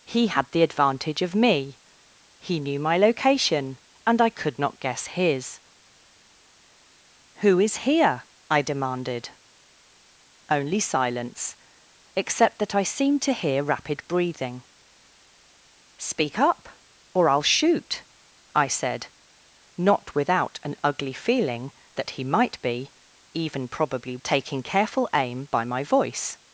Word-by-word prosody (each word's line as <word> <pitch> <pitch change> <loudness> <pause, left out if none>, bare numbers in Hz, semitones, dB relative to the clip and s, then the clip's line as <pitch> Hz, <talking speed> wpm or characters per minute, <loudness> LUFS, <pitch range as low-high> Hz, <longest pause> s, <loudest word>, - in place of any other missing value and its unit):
He 235 0 +2
had 140 -8 0
the 165 -1 +4
advantage 145 0 +1
of 180 +1 -2
me. 165 - +3 0.6
He 175 -3 -3
knew 140 -1 -4
my 160 +3 +2
location, 200 - +3 0.3
and 230 +1 +4
I 230 - +6
could 150 - -5
not 140 0 -2
guess 130 +5 -5
his. 150 -8 0 1.8
"Who 195 -3 +5
is 210 +3 +1
here?" 290 - +4 0.3
I 150 -1 +5
demanded. 130 -4 -4 1.2
Only 150 +6 +1
silence, 125 - -2 0.6
except 210 +4 +2
that 210 -1 -2
I 200 - +4
seemed 275 +8 +1
to 270 - +2
hear 140 - -1
rapid 150 0 -3
breathing. 160 -8 -3 1.3
"Speak 155 +6 -2
up, 305 +6 +2 0.5
or 175 -3 +5
I'll 140 +2 +3
shoot!" 345 +10 +3 0.5
I - - +4
said, - - -2 0.7
not 195 +3 +2
without 160 +6 +1
an 145 -1 -6
ugly 140 -2 -1
feeling 135 - -1 0.2
that - - -4
he 135 - -7
might 230 - +1
be, 125 +2 -4 0.4
even 145 -6 -4
probably 130 -4 -4
taking 140 -1 -1
careful 215 - 0
aim 130 0 0
by 115 - +1
my 125 +2 -3
voice. 270 - 0
150 Hz, 125 wpm, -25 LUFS, 135-205 Hz, 1.8 s, I